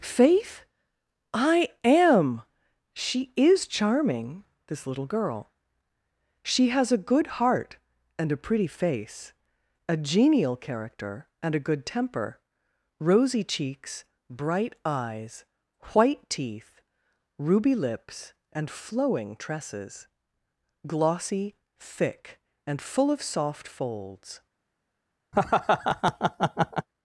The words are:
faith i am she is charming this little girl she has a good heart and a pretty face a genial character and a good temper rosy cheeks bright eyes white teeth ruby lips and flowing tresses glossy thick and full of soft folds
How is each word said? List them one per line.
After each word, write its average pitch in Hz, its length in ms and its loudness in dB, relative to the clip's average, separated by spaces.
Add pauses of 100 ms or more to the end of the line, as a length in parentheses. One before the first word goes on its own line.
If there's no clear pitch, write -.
faith - 640 4 (640)
i 320 380 2 (140)
am 233 580 6 (500)
she - 440 -6
is 349 320 4
charming 202 800 -2 (200)
this - 220 -8
little 135 180 -6
girl 147 440 -4 (920)
she - 280 2
has 254 220 0
a 208 120 2
good 285 360 0
heart 233 380 0 (400)
and 160 140 -2
a 143 120 -4
pretty 220 220 0
face 143 680 -6 (580)
a 165 80 0
genial 165 580 4
character 110 720 -10 (160)
and 165 100 -2
a 151 120 -2
good 147 200 -2
temper 240 540 -6 (600)
rosy 220 420 4
cheeks - 640 -8 (260)
bright 160 540 -4
eyes 117 600 -6 (480)
white 247 360 4
teeth 117 520 -8 (560)
ruby 208 380 4
lips - 580 -6 (200)
and 151 180 -6
flowing 190 640 -2
tresses 107 720 -10 (800)
glossy 175 680 -2 (220)
thick - 640 -6 (260)
and 143 160 -6
full 277 300 0
of 285 100 -2
soft 147 460 -4
folds 101 720 -10 (2750)